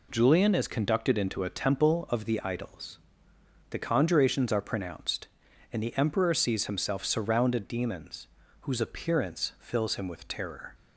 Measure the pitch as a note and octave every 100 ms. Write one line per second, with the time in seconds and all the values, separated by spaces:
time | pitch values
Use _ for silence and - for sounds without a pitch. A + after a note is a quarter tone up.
0 | - A#2 A#2+ E3 G#3 F3 - - G2+ A2+
1 | - G#2 G2 - F2+ - C3+ C3+ D3+ E3+
2 | D#3+ A#2 G#2 A2 F#2+ F#2 - - - -
3 | _ _ _ _ _ _ _ - - A#2
4 | D#3+ E3+ C3 - B2 G#2+ - A2 F#2 F2
5 | - - - _ _ - - A2+ A2+ -
6 | D3+ F#3+ F3+ D#3+ - A2 - G2 - G2
7 | - - G#2 A2+ B2+ A#2+ - A#2 B2 F2+
8 | D#2+ - - - - - - A#2+ A2+ -
9 | - E3 F#2+ E2 - - - A#2+ A2 -
10 | F#2 E2+ - - F2+ D2+ - - _